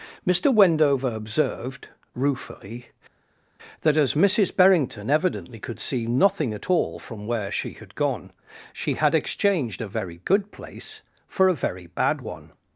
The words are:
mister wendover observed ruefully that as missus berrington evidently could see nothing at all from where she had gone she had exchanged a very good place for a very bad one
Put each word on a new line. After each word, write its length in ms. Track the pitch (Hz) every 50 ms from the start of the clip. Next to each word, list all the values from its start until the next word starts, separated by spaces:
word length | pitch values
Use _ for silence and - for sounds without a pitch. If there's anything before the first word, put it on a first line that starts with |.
| - - - - _
mister 260 | 175 180 - - 285
wendover 600 | 247 214 196 175 165 151 156 143 139 127 135 123
observed 760 | 113 110 107 104 - 156 147 117 - - 117 131 131 - - - - _ _ _ _
ruefully 720 | 123 131 143 139 - - - - - - 101 113 123 123 - _ _ _ - _ _ _ _ _ _ _ _ _ _ - - - _
that 160 | - 151 139
as 180 | 151 147 123 -
missus 360 | 151 180 190 - - 196 -
berrington 580 | - - 180 190 190 170 139 - - 101 101 117
evidently 500 | 143 156 170 175 117 101 85 - 120 107
could 200 | - - 113 98
see 280 | - - 143 123 117
nothing 460 | 117 120 131 180 202 - - 156 117
at 160 | 107 107 - -
all 300 | 180 165 117 82 82 85
from 280 | - - 113 101 104
where 240 | 107 120 113 101 98
she 220 | - - - 117
had 220 | 80 - 107 92 -
gone 380 | - 147 143 123 90 76 92 _ _ _ _ - - - -
she 220 | _ - - 156 127
had 200 | - 151 147 135
exchanged 680 | 151 - - - - - 202 196 170 131 110 101 -
a 80 | 117
very 300 | 101 104 113 101 87 85 87 _
good 260 | - 185 214 - -
place 520 | - - 92 76 92 107 - - - - _ _ _ _ _
for 220 | _ - - 190 190
a 60 | 175
very 300 | 127 - 110 90 92 87
bad 380 | 87 _ - 131 139 156 143
one 320 | 123 104 87 78 76 78 - _ _ _ _